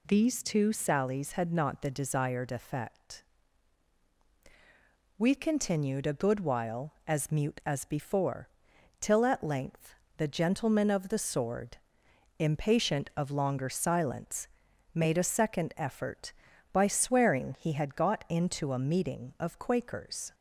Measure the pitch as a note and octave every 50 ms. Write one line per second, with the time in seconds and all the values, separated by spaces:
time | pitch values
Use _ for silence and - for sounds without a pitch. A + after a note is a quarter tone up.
0 | _ - G3+ G#3 A3 B3 - - - - - G#3+ G#3 G#3+ A3 - - - D#3 C#3
1 | C3 B2+ C3 C#3 D3 - - - F3+ E3+ E3+ E3+ D3+ C3+ - - - C#3+ B2+ -
2 | C3+ - - C3+ C3 B2+ B2+ B2 B2+ B2 B2+ A#2 - - - C3 A2 G2+ _ _
3 | _ _ - - _ _ _ _ _ _ _ _ _ _ _ _ _ _ _ _
4 | _ _ _ _ _ _ _ _ _ - - _ - - - _ _ _ _ _
5 | _ _ _ - G#3+ B3+ C#4 - - D#4+ D#4 C#4+ - - F3 D#3 D3 C3+ C3+ C#3
6 | C#3 D3+ C#3+ - - G3 G#3+ G#3 F3+ D3 B2+ A#2+ A#2 A2+ A2 A#2+ C#3 D#3 _ _
7 | _ - D#3 D3+ - - D3+ D3+ C#3+ D3 - - - D3 C#3+ C3+ - _ D3+ D3
8 | - - - G3 F3+ C3+ - - - _ _ _ _ _ _ - _ _ _ _
9 | - - G#3+ G#3+ A#3+ B3+ C4 - - D#3 D3 C3 C3 - - - - - - _
10 | _ _ _ - D#3 D3 - - E3 E3+ F#3+ - - A3 A3 G#3+ G#3 G#3 G3+ G3
11 | F#3 G3 A3 G#3+ - - - D3+ A#2+ A#2 A#2+ B2 A#2 A#2+ - - _ _ _ _
12 | _ _ _ _ _ _ _ _ D#3+ D#3 D#3 - - G#3+ A3+ A#3+ - - E3 C#3
13 | C#3 - _ - D3 C3 C#3 C#3+ C#3 C#3 C#3 C#3 C3+ B2+ - - - E3+ E3+ F3
14 | D#3+ B2+ A#2+ A2+ - - - - - - - _ _ _ _ _ _ _ _ E3
15 | E3 D#3+ D#3+ F3 F3+ - - - A3 G#3 - F#3+ E3 D3 - - D#3 C3 - -
16 | C3 B2+ - _ - - - - _ - - - _ _ - F#3+ G3+ G3+ - -
17 | - - B3+ B3+ A#3+ G#3 D3 B2+ C3+ C3+ B2+ - - E3 D3 C#3+ D3+ C#3 - -
18 | D#3+ F#3 A3 - - - E3+ E3 F3 F3+ - - E3 C#3 C3 B2 C3 C#3 E3 F#3
19 | F3+ - - - A#2 C3 - _ E3 E3 - - - - B3 B3 A#3+ - - G#2
20 | - - - - - - _ _